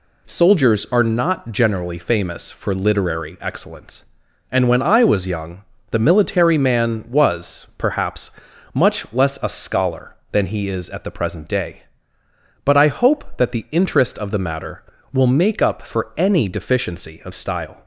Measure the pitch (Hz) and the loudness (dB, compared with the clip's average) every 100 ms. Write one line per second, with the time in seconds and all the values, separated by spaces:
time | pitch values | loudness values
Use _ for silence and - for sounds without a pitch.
0 | _ _ - - 175 190 131 107 - 123 | _ _ -8 2 4 6 4 2 0 0
1 | 113 113 143 185 117 107 113 95 87 87 | 2 0 -2 -4 -6 0 0 0 -4 -6
2 | - 110 92 85 - - - 95 98 101 | -2 0 0 -4 -8 -6 -4 0 2 2
3 | 90 82 78 87 92 - - 78 - - | 0 -2 -6 -8 -8 -8 -12 -14 -12 -14
4 | - _ _ _ _ 127 123 123 139 220 | -14 _ _ _ _ 0 2 2 2 4
5 | 226 101 92 85 80 90 - - _ 113 | 4 2 0 -4 -6 -14 -20 -20 _ 0
6 | 120 196 190 185 170 160 131 120 117 110 | 4 4 2 2 2 2 2 2 0 -2
7 | - 131 127 87 90 - - - 107 104 | -2 2 2 0 -8 -12 -16 -4 -2 -2
8 | 90 - - - - - - 123 185 - | -4 -6 -12 -12 -20 -20 -8 0 0 0
9 | - 117 135 - 107 - - 104 92 82 | -6 0 0 0 -2 -2 0 0 0 -4
10 | - - _ 104 92 107 98 95 87 98 | -14 -20 _ -2 0 -2 -2 -4 -6 -8
11 | 95 - 85 82 78 101 82 - _ _ | -10 -4 -4 -4 -4 -4 -4 -10 _ _
12 | _ _ _ _ _ _ - 143 147 - | _ _ _ _ _ _ 0 4 4 4
13 | 247 302 - - 123 113 - 165 185 151 | 2 2 -4 -2 0 0 -2 0 2 2
14 | 123 - 101 101 90 80 80 82 - _ | 2 -2 -4 -2 -2 -4 -8 -12 -18 _
15 | _ 131 127 135 196 208 123 - - 113 | _ 2 2 4 2 2 -2 -2 -4 -4
16 | - - 190 190 101 98 - 127 - 85 | -4 0 2 2 0 -4 0 0 0 -6
17 | 82 78 90 - - 90 78 - | -8 -8 -10 -8 -4 -4 -6 -12